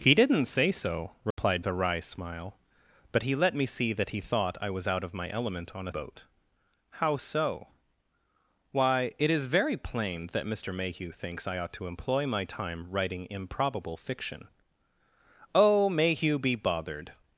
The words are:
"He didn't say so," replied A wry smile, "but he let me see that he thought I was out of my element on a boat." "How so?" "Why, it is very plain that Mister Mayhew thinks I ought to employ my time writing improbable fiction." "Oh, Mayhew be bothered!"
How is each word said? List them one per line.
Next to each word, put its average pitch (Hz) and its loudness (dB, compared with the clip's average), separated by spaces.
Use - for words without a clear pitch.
"He 139 8
didn't 220 6
say - 2
so," 85 -2
replied 92 2
A 98 2
wry 90 0
smile, 85 -10
"but 107 4
he 135 0
let 175 2
me 143 2
see 120 -2
that 101 0
he 107 -4
thought 98 0
I 104 -2
was 92 -4
out 92 0
of 87 -8
my 87 -6
element 95 -6
on 92 -6
a 90 -6
boat." 78 -8
"How 151 0
so?" 143 -4
"Why, 131 2
it 151 2
is 151 2
very 185 2
plain 90 -4
that 95 -2
Mister 101 -4
Mayhew 92 -4
thinks - -8
I 92 -2
ought 87 -4
to - -8
employ 131 -2
my 107 0
time 85 -8
writing 92 -2
improbable 98 -4
fiction." - -10
"Oh, 202 8
Mayhew 160 4
be 127 2
bothered!" 80 -2